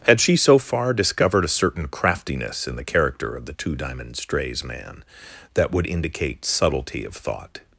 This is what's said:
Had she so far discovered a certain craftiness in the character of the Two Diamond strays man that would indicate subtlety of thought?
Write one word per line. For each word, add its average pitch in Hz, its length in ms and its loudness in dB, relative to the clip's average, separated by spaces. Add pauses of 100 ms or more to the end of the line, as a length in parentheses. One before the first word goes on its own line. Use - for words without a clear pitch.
Had 117 140 8
she 180 160 4
so 143 220 8
far 123 360 0
discovered 95 520 2
a 82 40 -4
certain 85 380 0
craftiness - 800 -2
in 64 80 -6
the 62 80 -8
character 65 540 -2
of 60 100 -12
the 71 80 -10
Two 78 220 -4
Diamond 64 400 -8
strays 65 480 -4
man 50 400 -12 (500)
that - 180 2
would 87 140 2
indicate 80 600 -4
subtlety 67 580 0
of - 100 -12
thought? 50 460 -8 (180)